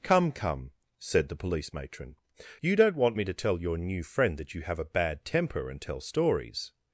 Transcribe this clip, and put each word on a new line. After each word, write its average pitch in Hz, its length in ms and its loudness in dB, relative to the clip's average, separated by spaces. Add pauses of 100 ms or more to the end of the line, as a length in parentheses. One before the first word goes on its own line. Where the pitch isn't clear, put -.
"Come, 180 280 6
come," 69 400 -4 (260)
said 78 320 2
the 85 60 -6
police 85 400 -4
matron, 71 420 -10 (440)
"you 190 160 0
don't 214 200 6
want 120 220 4
me 104 100 0
to 92 80 -2
tell 92 280 0
your 85 160 0
new 90 260 -2
friend 98 340 2
that 71 160 -10
you 87 80 -6
have 85 180 -4
a 80 60 -4
bad 80 400 -2
temper 107 440 -2
and 73 120 -8
tell 67 200 -6
stories." 101 720 0 (200)